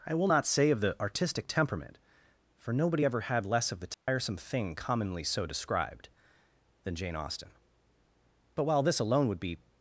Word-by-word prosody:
I 160 - -4
will 175 +4 +3
not 155 -6 +5
say 145 +1 +6
of 115 - +2
the 100 -2 +1
artistic 105 - -1
temperament; 155 -3 -1 0.6
for 115 - -6
nobody 155 +2 +2
ever 120 -5 +2
had 120 -5 -1
less 115 +2 +2
of 90 - -8
the 90 - -9
tiresome 125 -4 -2
thing 100 - -4
commonly 100 - -3
so - - +1
described - - -3 0.7
than 95 - -5
Jane 85 -2 -5
Austen. 75 -3 -6 1.1
But - - 0
while 145 -2 +3
this 175 0 +4
alone 125 +5 +3
would 100 -4 -4
be 85 -4 -6
120 Hz, 180 wpm, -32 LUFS, 95-145 Hz, 1.1 s, say